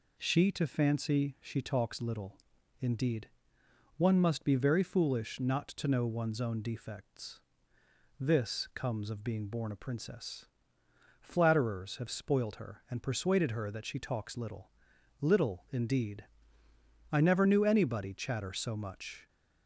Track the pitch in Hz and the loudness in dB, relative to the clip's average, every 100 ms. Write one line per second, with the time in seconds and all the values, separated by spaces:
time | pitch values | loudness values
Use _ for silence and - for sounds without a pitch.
0 | _ _ - 165 196 - 160 - 143 147 | _ _ 0 4 4 2 -2 2 2 2
1 | - 143 143 - - 139 - 131 117 - | 2 0 0 -6 -4 -4 0 0 0 -4
2 | 117 107 98 - _ _ _ _ 127 117 | -4 -4 -8 -14 _ _ _ _ -2 0
3 | 123 113 - _ _ _ _ _ _ - | 0 -2 -8 _ _ _ _ _ _ 2
4 | 180 185 175 147 - 135 139 165 185 190 | 4 6 4 2 2 4 4 4 2 2
5 | 156 123 107 - 127 135 - - 143 131 | 2 0 -4 -4 0 0 -4 -6 0 2
6 | 120 113 113 110 120 113 110 110 - 104 | 0 -2 -4 -2 -4 -4 -4 -6 -8 -12
7 | _ - - - _ _ _ _ _ _ | _ -18 -18 -18 _ _ _ _ _ _
8 | _ _ 135 156 113 - - - 127 110 | _ _ 2 2 2 -8 -10 -6 -4 -2
9 | 104 104 110 110 101 117 113 104 - 117 | -4 -6 -4 -4 -4 -6 -6 -8 -8 -8
10 | - - - - - _ _ _ _ _ | -8 -12 -14 -14 -18 _ _ _ _ _
11 | _ _ - 175 165 160 120 95 95 - | _ _ -6 4 6 6 2 -4 -10 -10
12 | 117 - - 139 113 - 101 98 _ 120 | -8 -10 0 0 0 -6 -14 -16 _ -6
13 | - 123 180 190 151 113 104 107 - 135 | -4 -2 2 2 2 -2 -4 -6 -8 -8
14 | - 117 - 120 113 95 - _ _ _ | -4 -6 -6 -8 -8 -10 -16 _ _ _
15 | _ _ 147 202 127 87 _ 127 117 135 | _ _ 2 4 2 -2 _ -4 0 0
16 | 107 101 - _ _ _ - _ _ _ | -2 -8 -16 _ _ _ -20 _ _ _
17 | - 147 165 185 196 202 208 214 147 113 | -2 2 4 6 4 6 6 4 2 0
18 | 101 95 - 113 95 - - 107 101 - | -6 -8 -4 -4 -4 -6 -6 -4 -6 -10
19 | - - _ _ _ _ | -14 -14 _ _ _ _